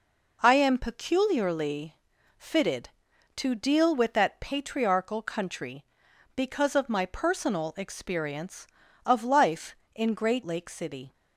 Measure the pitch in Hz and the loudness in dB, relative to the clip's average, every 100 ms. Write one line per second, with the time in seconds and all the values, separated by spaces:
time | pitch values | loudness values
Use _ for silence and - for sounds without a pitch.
0 | _ _ _ _ 240 269 277 254 233 - | _ _ _ _ 6 6 4 2 -2 -8
1 | - 349 415 294 185 160 147 147 160 _ | 0 2 4 2 0 -2 -2 -4 -8 _
2 | _ _ _ _ - 320 202 127 - _ | _ _ _ _ -2 2 2 -2 -10 _
3 | _ _ _ - 269 233 277 302 330 285 | _ _ _ -6 -4 -2 0 4 4 4
4 | 233 226 196 _ - 285 277 285 226 185 | 2 2 2 _ -8 -8 -6 -2 2 0
5 | 185 214 - - 185 - 127 135 _ _ | 0 -8 -6 -6 -6 -8 -10 -12 _ _
6 | _ _ _ - 262 - 285 277 269 208 | _ _ _ -6 -6 0 2 2 0 -2
7 | 185 - 330 370 302 185 156 - 190 - | -2 -2 -2 0 -2 -2 -4 -6 -10 -10
8 | - 170 151 143 180 - - _ _ _ | -6 -4 -4 -6 -10 -14 -20 _ _ _
9 | - 247 240 277 202 160 - - _ - | 0 0 4 4 4 2 -10 -20 _ -4
10 | 226 214 220 247 170 170 - - 165 139 | -2 0 0 0 -2 -8 -8 -10 -10 -10
11 | 131 _ _ | -14 _ _